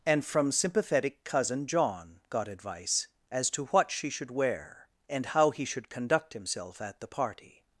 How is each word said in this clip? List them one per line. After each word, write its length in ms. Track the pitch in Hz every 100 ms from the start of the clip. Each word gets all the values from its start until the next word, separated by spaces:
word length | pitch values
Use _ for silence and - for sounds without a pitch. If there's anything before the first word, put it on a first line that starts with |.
And 200 | - 151
from 260 | - 156 143
sympathetic 720 | - 180 214 - 143 139 _
cousin 440 | - 143 113 131 139
John 520 | 165 135 90 85 85 _
got 180 | 117 104
advice 600 | 95 101 87 90 - - _ _
as 180 | 127 127
to 140 | -
what 260 | 139 202 -
she 180 | - 151
should 220 | - 127
wear 560 | 127 131 90 73 - - _ -
and 200 | 139 127
how 240 | 156 151
he 140 | -
should 240 | 131 - -
conduct 440 | - 123 156 -
himself 480 | 110 92 107 92 -
at 200 | 104 -
the 60 | 113
party. 560 | - 123 98 - _ _ _